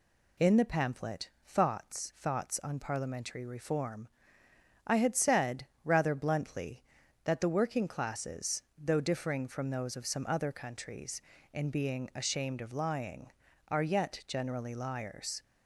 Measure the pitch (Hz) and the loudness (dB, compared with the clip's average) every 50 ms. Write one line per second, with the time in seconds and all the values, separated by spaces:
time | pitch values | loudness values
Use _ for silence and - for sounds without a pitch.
0 | _ _ _ _ _ _ _ _ 165 180 208 226 240 - - 165 135 123 123 - | _ _ _ _ _ _ _ _ 6 8 8 8 6 4 2 0 0 0 -2 -4
1 | - 113 104 - - - _ _ _ - - - 185 143 110 104 - _ - - | -6 -8 -6 -8 -10 -12 _ _ _ -2 4 4 4 4 4 -4 -8 _ -8 -8
2 | - - _ - - 156 135 123 - - - - - 147 147 139 - - 143 135 | -8 -8 _ -4 -2 -2 -2 -2 -2 -4 -6 -6 -4 -4 -6 -6 -4 -2 -2 -2
3 | 135 131 127 123 120 - - 127 123 120 123 120 - - 156 151 135 117 110 107 | -2 -2 -4 -6 -8 -8 -8 -8 -8 -8 -10 -10 -4 -2 0 0 0 -2 -6 -10
4 | 113 - _ _ _ _ - _ - _ - - _ _ _ _ _ - 226 220 | -12 -14 _ _ _ _ -20 _ -20 _ -20 -20 _ _ _ _ _ 2 2 4
5 | 233 254 220 - - 285 254 196 139 123 123 131 - _ _ _ _ 156 165 160 | 4 4 2 4 4 6 6 6 4 2 -2 -4 -8 _ _ _ _ 4 4 6
6 | 151 151 147 139 147 151 156 151 - - - - 90 - 123 - _ _ _ _ | 6 4 0 2 2 2 2 2 0 -4 -6 -6 -6 -6 -8 -14 _ _ _ _
7 | _ _ _ _ _ 156 165 160 - 170 165 196 233 233 - 247 208 170 - - | _ _ _ _ _ 0 2 2 2 2 4 4 2 4 2 0 0 0 -2 -4
8 | 127 110 113 - - - 85 87 - - - - _ _ _ - 151 147 156 151 | -4 -2 -4 -6 -8 -8 -8 -6 -4 -4 -4 -4 _ _ _ -6 0 2 2 4
9 | 143 165 175 - - 165 147 135 131 123 - - 139 135 135 127 127 123 - 123 | 4 2 0 0 0 -2 -2 -2 -2 -4 -4 -4 -2 -2 -2 -2 -2 -4 -6 -6
10 | 117 - - 139 135 - 127 135 156 143 139 - - 123 117 - - - 113 - | -6 -4 -4 -4 0 0 0 0 0 -2 -4 -6 -10 -10 -10 -10 -12 -10 -10 -10
11 | 71 - - - _ - - - - _ - - 147 147 135 147 139 135 131 127 | -8 -10 -10 -10 _ -18 -20 -20 -20 _ -6 -2 -2 0 0 0 0 0 0 -2
12 | 127 - _ 131 - - - 147 135 135 131 120 117 113 120 139 160 160 156 139 | -4 -6 _ -4 -2 -2 -2 0 -2 -2 -4 -6 -8 -6 -4 -2 -2 0 -2 -2
13 | 120 98 78 65 64 - _ _ _ _ _ _ _ _ - 156 156 156 185 202 | -4 -6 -8 -12 -16 -18 _ _ _ _ _ _ _ _ 0 0 2 4 2 2
14 | 175 - - - - - - 131 127 127 127 123 117 120 120 120 123 131 131 123 | 2 0 -4 -14 -10 -4 -4 -2 -2 -2 -2 -4 -4 -6 -6 -6 -6 -4 -4 -6
15 | 113 101 - - - - - - _ _ _ _ _ | -6 -8 -10 -10 -8 -8 -8 -8 _ _ _ _ _